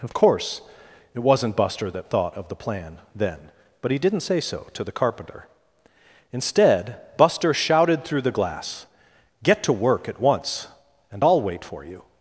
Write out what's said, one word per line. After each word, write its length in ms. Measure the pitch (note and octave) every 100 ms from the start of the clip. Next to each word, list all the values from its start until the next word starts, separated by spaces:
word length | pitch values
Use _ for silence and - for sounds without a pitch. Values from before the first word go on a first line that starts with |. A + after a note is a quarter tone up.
Of 120 | A#2+
course 480 | - G#3+ G#2 - - - - - - _
it 60 | B2
wasn't 360 | B2 C3+ A#2
Buster 360 | G#2 F#2+ - G2+
that 180 | F2+ -
thought 280 | A2 F2 G2+
of 100 | F2+
the 80 |
plan, 440 | F#2+ - G2+ E2 D#2+ -
then; 240 | G2+ G2+ D2+ D2+ _ _ _
but 100 | C3
he 80 | C3+
didn't 220 | F3+ G3+
say 220 | - F3+
so 260 | - E2 -
to 100 | -
the 80 | G2+
Carpenter. 560 | - A#2+ - - - - _ _ _ _ _ _ _ _
Instead, 680 | B2 - - G3+ F#2+ G2+ A2+ - -
Buster 360 | D#3 - E3
shouted 520 | C#3+ - D#3+ E3+ D#3+
through 160 | - D3
the 100 | B2+
glass: 540 | A2 F2+ D2+ - - - _ _ _ _ _
"Get 200 | - G3+
to 100 | -
work 340 | A2+ A#2 A#2+ -
at 140 | G2
once! 460 | B2+ G#2+ - - - - _ _ _
And 140 | G2+
I'll 180 | D#3 F3
wait 220 | G2+ F2
for 220 | - D2+
you." 180 | D2 F#2 _ _